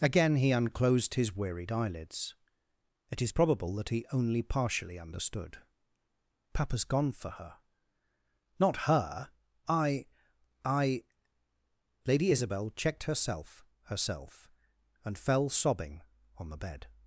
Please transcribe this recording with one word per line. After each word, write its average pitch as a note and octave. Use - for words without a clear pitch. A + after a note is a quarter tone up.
Again D#3
he C3+
unclosed B2
his A2
wearied F2+
eyelids. G2
It -
is A#2+
probable A2
that G#2
he A#2
only A#2
partially A2+
understood. E2+
"Papa's B2+
gone C#3
for -
her." -
"Not F#3
her! G#2
I D3+
I" C3+
Lady C#3+
Isabel A2
checked -
herself -
herself, -
and G2+
fell C3+
sobbing E2
on D#2+
the D2+
bed. D#2+